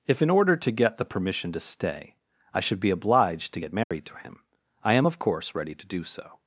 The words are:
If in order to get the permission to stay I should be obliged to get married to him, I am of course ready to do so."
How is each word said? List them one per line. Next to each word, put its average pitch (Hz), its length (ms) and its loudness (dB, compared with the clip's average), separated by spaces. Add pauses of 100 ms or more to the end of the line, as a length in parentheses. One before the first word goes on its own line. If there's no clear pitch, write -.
If 135 140 2
in 160 80 4
order 190 280 4
to 131 140 -2
get 113 260 2
the - 80 -4
permission 92 460 -4
to 85 80 -6
stay 73 560 -6 (380)
I 95 60 0
should 95 220 -2
be 104 80 4
obliged 95 640 2
to 87 80 -6
get 85 160 -8
married 90 340 -4
to - 100 -18
him, - 260 -18 (420)
I 107 100 4
am 135 140 4
of 165 120 0
course 80 380 -2
ready 78 200 -6
to 76 120 -18
do 90 160 -6
so." - 440 -14